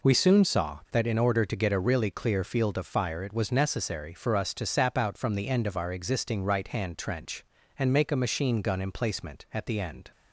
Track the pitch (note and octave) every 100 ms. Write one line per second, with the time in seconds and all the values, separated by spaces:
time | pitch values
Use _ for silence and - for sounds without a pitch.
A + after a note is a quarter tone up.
0 | C#3 B2+ F#3 G3+ F#3+ - D#2 D2 - A#2+
1 | A2+ A2+ A#2+ A2+ G#2 G2+ G#2 G2 G2 C3
2 | G#2+ - A#2+ G2 F#2 A#2+ A2 F#2 E2+ -
3 | F2+ E2 G2 A2 G#2+ B2 D3 - - D#2+
4 | D2+ F2 B2 G#2 F#2+ - G#2+ - B2+ C#3
5 | G#2+ - A#2 G2+ G#2 B2+ G#2 F2+ F2 F#2
6 | E2+ B2+ - G#2+ F#2+ G2 F#2 A2+ F#2 E2
7 | - E2 - - _ _ _ - C3 C#3
8 | D3 C3+ B2 - C#3 A2+ G2+ F#2 F#2+ -
9 | A#2 - E2 C#2+ - A2 - G#2+ F2 D#2
10 | - _ _